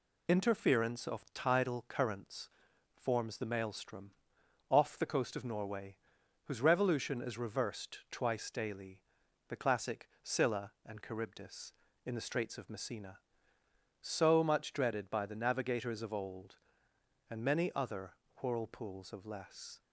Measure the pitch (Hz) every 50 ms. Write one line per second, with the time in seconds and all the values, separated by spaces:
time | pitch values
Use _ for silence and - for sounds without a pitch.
0 | _ _ _ _ _ - 180 190 - 240 220 - - - 135 117 113 117 120 -
1 | - - 113 107 - - _ - - 131 127 127 127 127 123 120 - _ - -
2 | 135 110 101 98 - _ - - - _ _ _ _ _ _ _ _ _ _ _
3 | - - 123 120 113 113 - - 123 110 120 117 113 110 101 - - - - 98
4 | 98 98 _ _ _ _ _ _ _ _ _ _ _ _ 131 143 147 - - -
5 | - - - 135 120 - - 120 110 120 113 104 104 98 101 98 98 98 95 _
6 | _ _ _ _ _ _ _ _ _ - 135 107 123 156 170 175 202 190 165 135
7 | - - 139 120 123 123 110 113 120 110 107 131 120 104 - - - - - -
8 | - _ - - 131 117 113 104 - - - 127 110 107 101 95 98 95 95 -
9 | _ _ _ _ _ _ _ _ _ _ 123 - - 139 127 113 - - 113 -
10 | - _ _ _ _ - - - 151 120 107 101 101 101 _ _ _ - 107 107
11 | - - 117 107 113 107 _ - 95 92 - - - - _ _ _ _ _ _
12 | _ 135 123 117 - - - 135 117 - - - - - 107 107 - - 123 107
13 | 101 95 92 - _ _ _ _ _ _ _ _ _ _ _ _ _ _ _ _
14 | - - - - 165 160 165 160 165 160 151 147 - - - - 131 120 104 104
15 | 98 - - 107 101 98 107 107 117 123 123 127 120 131 123 120 113 123 113 104
16 | 113 101 107 104 98 95 92 92 95 - - _ _ _ _ _ _ _ _ _
17 | _ _ _ _ _ _ 117 110 113 135 147 165 175 180 - - 135 - 110 95
18 | 95 - - _ _ _ _ - - 127 120 117 113 107 - - 120 101 92 95
19 | 92 - - 98 95 107 107 98 92 - - - - - - - _ _